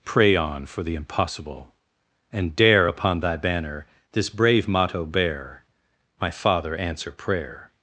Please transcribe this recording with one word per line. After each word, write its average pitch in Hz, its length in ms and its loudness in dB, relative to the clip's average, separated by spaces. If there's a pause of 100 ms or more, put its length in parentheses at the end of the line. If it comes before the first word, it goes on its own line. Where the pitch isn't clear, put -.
Pray 104 320 4
on 73 300 -4
for - 180 -10
the 82 120 -4
impossible, 76 760 -6 (580)
and 87 240 -4
dare 107 340 8
Upon 87 340 0
thy 82 160 -2
banner 80 500 -4 (260)
this 104 160 -2
brave 113 380 2
motto 92 380 0
bear, 78 600 -4 (560)
'My 90 100 -2
Father 82 460 0
answer 85 340 -6
prayer.'" 76 600 -8 (120)